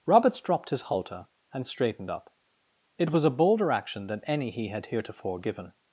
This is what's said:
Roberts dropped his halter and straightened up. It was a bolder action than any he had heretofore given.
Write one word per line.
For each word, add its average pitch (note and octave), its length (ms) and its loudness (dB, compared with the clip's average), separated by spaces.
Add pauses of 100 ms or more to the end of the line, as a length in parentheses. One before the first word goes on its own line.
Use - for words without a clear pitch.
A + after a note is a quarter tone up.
Roberts A#3 340 6
dropped - 300 -2
his C#3 120 -2
halter F2+ 440 -4 (260)
and B2+ 120 -6
straightened G#2 460 -2
up. - 240 -8 (640)
It E3+ 140 0
was D#3 140 2
a D#3 60 4
bolder F3+ 420 4
action G2+ 340 -4
than G#2+ 180 -6
any D3 240 -2
he G#2+ 200 -4
had G#2 180 -6
heretofore G#2 520 -6
given. F#2+ 340 -6 (200)